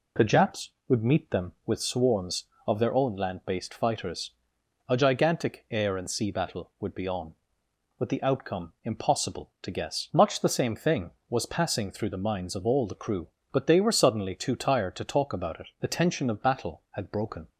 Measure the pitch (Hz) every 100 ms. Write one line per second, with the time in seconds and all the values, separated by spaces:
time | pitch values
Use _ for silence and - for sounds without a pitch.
0 | _ - 110 147 190 - - _ _ 127
1 | 113 156 - 98 90 _ - 107 - 123
2 | 127 107 90 - - _ - 104 117 127
3 | 135 95 95 92 - 92 - - 117 110
4 | 92 82 - _ _ _ _ _ - 123
5 | 135 127 156 170 131 - _ 113 104 95
6 | 90 - 107 95 87 90 - _ 98 -
7 | 92 92 80 - _ _ _ _ _ _
8 | 123 135 131 135 - 98 85 _ 120 113
9 | - 143 - 82 76 _ - 92 78 -
10 | - 151 208 - 175 - 127 107 156 147
11 | 85 _ _ 120 - - 170 - 98 -
12 | 107 95 104 101 92 98 95 139 104 -
13 | - 98 80 _ _ 143 - 170 220 -
14 | 139 110 95 90 - 120 - 131 92 -
15 | 107 143 139 92 87 80 - _ - -
16 | 175 - 131 104 127 131 87 78 _ -
17 | 92 104 110 85 80